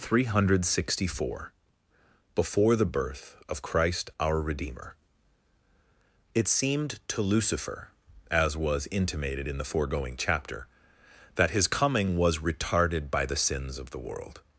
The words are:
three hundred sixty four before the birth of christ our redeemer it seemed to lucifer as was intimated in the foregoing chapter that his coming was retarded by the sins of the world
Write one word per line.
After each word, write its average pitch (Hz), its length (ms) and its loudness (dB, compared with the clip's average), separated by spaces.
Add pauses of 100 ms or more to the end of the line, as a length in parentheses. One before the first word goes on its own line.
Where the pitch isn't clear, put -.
three - 220 2
hundred 98 420 4
sixty - 440 -2
four 62 440 -6 (800)
before 104 420 4
the 107 120 4
birth 67 500 -4 (100)
of - 140 -6
christ 87 480 0 (100)
our 78 220 2
redeemer 69 540 -6 (1400)
it 110 140 2
seemed 143 520 0 (100)
to - 120 -2
lucifer - 720 0 (400)
as 80 260 2
was 73 320 0
intimated 71 580 -2
in 69 120 -4
the 69 120 -6
foregoing 69 460 -2
chapter - 520 -4 (680)
that 85 140 4
his 101 180 2
coming 104 480 2
was 85 220 4
retarded 80 720 0
by 69 160 0
the 71 100 -4
sins 65 420 -4
of 65 120 -12
the 67 100 -10
world 50 400 -12 (180)